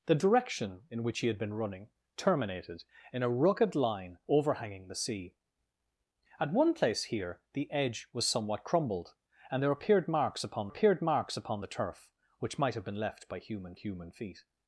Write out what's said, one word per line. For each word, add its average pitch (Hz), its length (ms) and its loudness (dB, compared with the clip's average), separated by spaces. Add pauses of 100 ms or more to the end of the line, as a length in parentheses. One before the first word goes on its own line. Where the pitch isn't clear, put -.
The 165 80 6
direction 151 720 2
in 117 140 -4
which 113 160 -2
he 123 80 0
had 110 100 2
been 104 160 -4
running 107 360 -6 (280)
terminated 98 680 0 (280)
in 127 80 -2
a 123 80 2
rugged 175 460 4
line 101 420 -2 (100)
overhanging 123 600 0
the 92 80 -8
sea. 98 400 -6 (1040)
At 151 140 0
one 320 180 6
place 123 320 2
here 90 380 -4 (100)
the 143 180 -4
edge 139 440 -2
was 117 120 -2
somewhat 107 380 -2
crumbled, 110 500 0 (360)
and 135 120 0
there 143 100 2
appeared 185 360 4
marks 151 340 0
upon 104 280 -4
appeared 180 360 4
marks 151 340 0
upon 107 280 -4
the 98 60 -8
turf - 440 -6 (280)
which - 180 -4
might 131 160 0
have 107 100 -6
been 101 160 -6
left - 300 -6
by 92 100 -6
human 92 360 -10
human 90 380 -8
feet. 98 340 -12 (220)